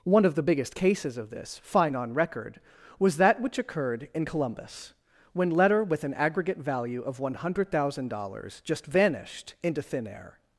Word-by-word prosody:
One 200 +3 +6
of 175 -5 +3
the 160 - +1
biggest 140 -7 +1
cases 185 -9 +1
of 110 -3 -8
this - - -11
fine 155 -6 +3
on 125 -2 -5
record 165 +4 -2 0.4
was 195 -4 +3
that 190 +6 +7
which 265 +1 -3
occurred 145 - -4
in 160 0 -2
Columbus 140 -7 -6 0.4
when 180 -1 +1
letter 195 +6 +5
with 155 -6 -2
an 140 -1 -3
aggregate 180 +5 0
value 125 -4 -4
of 135 +1 -7
one 135 -2 -3
hundred 185 +3 -2
thousand 140 -5 -1
dollars 100 -4 -9
just 160 -2 -4
vanished 190 +7 +1
into 165 -4 -1
thin 125 -5 -6
air. 95 -4 -17
155 Hz, 180 wpm, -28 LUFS, 130-185 Hz, 0.4 s, that